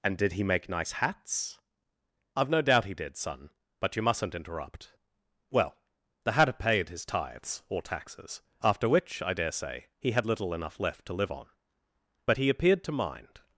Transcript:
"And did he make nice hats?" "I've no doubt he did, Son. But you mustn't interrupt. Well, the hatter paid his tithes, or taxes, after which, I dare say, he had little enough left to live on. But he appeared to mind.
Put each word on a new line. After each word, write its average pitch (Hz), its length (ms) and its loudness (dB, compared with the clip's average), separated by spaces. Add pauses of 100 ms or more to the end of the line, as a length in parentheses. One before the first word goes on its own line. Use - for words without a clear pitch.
"And 98 140 0
did 98 160 2
he 101 100 0
make 92 260 2
nice 87 240 -4
hats?" - 640 -4 (760)
"I've 135 140 2
no 160 120 4
doubt 127 240 6
he 95 80 -8
did, 76 240 -8
Son. 71 320 -8 (300)
But - 160 -2
you 110 60 0
mustn't 110 340 0
interrupt. 80 580 -10 (560)
Well, 101 260 2 (480)
the 110 100 0
hatter 139 200 6
paid 107 360 0
his 85 140 -12
tithes, - 640 -6
or 90 140 -2
taxes, - 600 -10 (220)
after 110 240 4
which, - 340 2
I 92 120 -2
dare 82 180 0
say, 64 360 -8 (120)
he - 120 -2
had 113 160 0
little 104 280 0
enough 82 260 -6
left 90 260 -4
to - 80 -6
live 98 180 -2
on. 65 160 -10 (760)
But 113 120 4
he 135 120 2
appeared 170 360 4
to 156 80 -4
mind. 73 480 -6 (160)